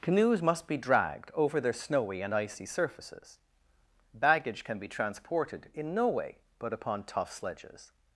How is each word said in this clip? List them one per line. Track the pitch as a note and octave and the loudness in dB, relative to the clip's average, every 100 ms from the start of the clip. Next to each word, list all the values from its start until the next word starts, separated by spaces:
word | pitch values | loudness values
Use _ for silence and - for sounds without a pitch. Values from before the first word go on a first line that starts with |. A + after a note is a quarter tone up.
Canoes | - F#3+ A3+ A3 | 4 4 6 6
must | E3 E3+ - | 4 2 -2
be | D3 | -4
dragged | B2 B2 E2 C#2+ - | 4 4 4 -4 -6
over | - D3 D3+ | 0 2 2
their | B2 | 0
snowy | A#2 - C#3+ G#2 F#2+ | -2 0 0 0 -4
and | G2 | 0
icy | G#2+ G#2 - | 0 0 -6
surfaces, | F#2+ - E3 - - - - - _ _ _ _ _ _ _ | -6 -2 -2 -4 -16 -16 -18 -20 _ _ _ _ _ _ _
baggage | A2 C#3 D#3+ C3 G#2 | 2 4 4 2 -6
can | - G#2+ | -6 -6
be | G2+ | -6
transported | - G#2+ G2+ - E3 D3+ F2 - | -4 -4 -4 -4 -2 -2 -6 -10
in | - D3+ | -10 -4
no | F#3+ A#3+ | 0 0
way | C3 C#2+ - _ _ | 0 -4 -10 _ _
but | A#2 | -6
upon | A2 B2+ G2+ | -4 -4 -4
tough | G2+ - F2+ | -4 -4 -4
sledges. | - A2+ - - - - _ _ | -6 -8 -8 -14 -20 -20 _ _